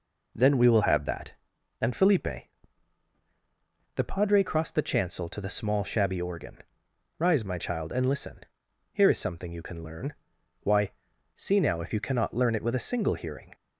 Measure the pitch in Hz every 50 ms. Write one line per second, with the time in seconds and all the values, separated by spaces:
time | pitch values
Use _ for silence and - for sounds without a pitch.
0 | _ _ _ _ _ _ _ - 120 139 143 123 123 123 117 110 98 95 78 73
1 | 73 67 57 50 - - - _ _ _ _ _ _ _ _ _ - 120 120 -
2 | 190 202 208 160 - - 65 60 - _ _ _ - _ _ _ _ _ _ _
3 | _ _ _ _ _ _ _ _ _ _ _ _ _ _ _ _ _ _ _ -
4 | 127 - - 190 208 196 208 202 190 - - 156 160 - _ 160 - - - 120
5 | 95 85 - - 85 85 - - 95 95 - - 110 104 104 104 98 - - 113
6 | 101 92 92 87 87 90 87 82 69 58 52 - - _ _ _ _ _ _ _
7 | _ _ _ _ 160 180 170 127 107 95 92 87 - - 87 82 80 80 80 127
8 | 127 127 139 - - 78 - - - _ _ _ _ _ _ _ _ _ _ -
9 | 202 185 123 - - 92 85 82 87 85 85 85 82 - 87 82 80 78 82 80
10 | 104 147 - _ _ _ _ _ _ _ _ _ _ 101 104 104 104 - _ _
11 | _ _ _ _ _ _ _ - - - 196 202 160 107 85 85 85 - - 104
12 | - - 135 123 107 - - 113 127 117 113 110 80 117 117 127 - - 247 247
13 | 208 107 87 - - 82 73 - - - - _ _ _ _